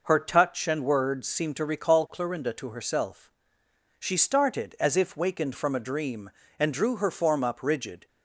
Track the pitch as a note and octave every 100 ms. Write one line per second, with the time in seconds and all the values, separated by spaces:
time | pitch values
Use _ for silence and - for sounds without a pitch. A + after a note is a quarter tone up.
0 | - D#3 D#3 E3+ F3 - - D#3 C3 C#3+
1 | C3 C3+ - - D#3+ C#3+ D3+ D#3 - D#3+
2 | D#3 - F3 F3 B2 - B2 A2+ - D3+
3 | G#2 - _ _ _ _ _ _ _ _
4 | - F#3 - C#4 C#4 - G2 - D3 C3
5 | - D3 F3+ F3+ C#3+ A#2+ D3 C3+ A#2 D3
6 | D3 A2+ G2+ _ _ _ D3+ C3 A3+ A3
7 | G3 - E3 D3 B2 - C3 D3+ A2 F2+
8 | - _